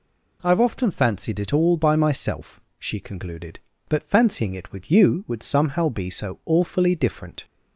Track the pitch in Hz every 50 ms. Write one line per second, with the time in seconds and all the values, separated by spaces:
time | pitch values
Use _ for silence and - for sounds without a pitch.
0 | _ _ _ _ _ _ _ _ - 180 180 185 233 233 - - 262 208 - -
1 | 135 117 107 - - - 101 95 101 - 143 151 165 170 175 156 160 151 156 156
2 | 156 151 139 - - - 80 78 - - - - _ _ _ _ - - - 101
3 | - - 101 87 92 87 85 80 85 80 80 - _ _ _ _ _ _ 151 -
4 | - _ - 220 247 214 - - 113 95 92 92 - - - 95 - - 156 214
5 | 208 120 117 185 - - 120 110 - - - 143 156 147 139 170 170 156 113 110
6 | 90 95 - - 107 98 92 _ _ - 160 170 180 - - 185 180 180 180 160
7 | 131 101 - - - 87 - - - _ _ _ _ _ _